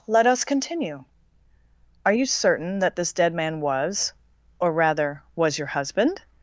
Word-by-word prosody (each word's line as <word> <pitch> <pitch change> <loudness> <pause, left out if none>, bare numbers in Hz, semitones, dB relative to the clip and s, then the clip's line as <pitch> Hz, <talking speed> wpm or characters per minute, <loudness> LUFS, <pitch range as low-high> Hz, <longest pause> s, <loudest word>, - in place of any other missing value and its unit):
"Let 225 +1 +5
us 250 0 +5
continue. 275 - -3 1.0
Are 195 - +6
you 240 +6 +2
certain 190 - +1
that 185 -2 +1
this 175 -1 -1
dead 170 -2 +2
man 160 -1 -3
was 145 +7 -1 0.5
or 175 -1 +3
rather 155 -2 +1
was 160 -2 +1
your 145 - -5
husband?" 190 - -1
170 Hz, 150 wpm, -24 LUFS, 155-220 Hz, 1.0 s, Are